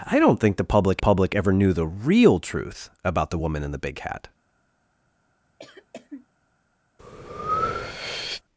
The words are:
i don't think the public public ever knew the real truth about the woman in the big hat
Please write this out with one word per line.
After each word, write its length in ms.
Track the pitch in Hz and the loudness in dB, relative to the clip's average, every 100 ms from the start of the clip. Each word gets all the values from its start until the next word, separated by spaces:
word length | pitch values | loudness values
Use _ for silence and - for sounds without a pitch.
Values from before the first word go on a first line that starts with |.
i 140 | - 277 | 0 4
don't 200 | 320 117 | 4 4
think 180 | 107 95 | 2 0
the 60 | |
public 380 | 95 107 95 92 | 2 2 4 2
public 380 | - 98 92 | 2 2 2
ever 180 | 104 95 | 0 2
knew 220 | 95 98 | 4 4
the 120 | 82 80 | 2 -2
real 540 | 95 123 220 226 90 | -4 2 6 6 4
truth 500 | - 76 - - - _ | -2 -8 -8 -12 -20 _
about 260 | - 85 78 | -2 -2 -2
the 80 | 85 | -2
woman 260 | 80 76 | -4 -4
in 80 | 73 | -6
the 80 | 71 | -6
big 200 | 71 67 | -8 -8
hat 300 | - - - _ _ _ _ _ _ _ _ _ _ _ _ _ - - _ - _ 277 _ _ _ _ _ _ _ _ - - 1077 1077 1077 1077 1077 1077 1077 - - - - - _ | -12 -12 -16 _ _ _ _ _ _ _ _ _ _ _ _ _ -20 -20 _ -20 _ -20 _ _ _ _ _ _ _ _ -20 -20 -16 -10 -4 -2 -2 -6 -10 -12 -12 -10 -10 -12 _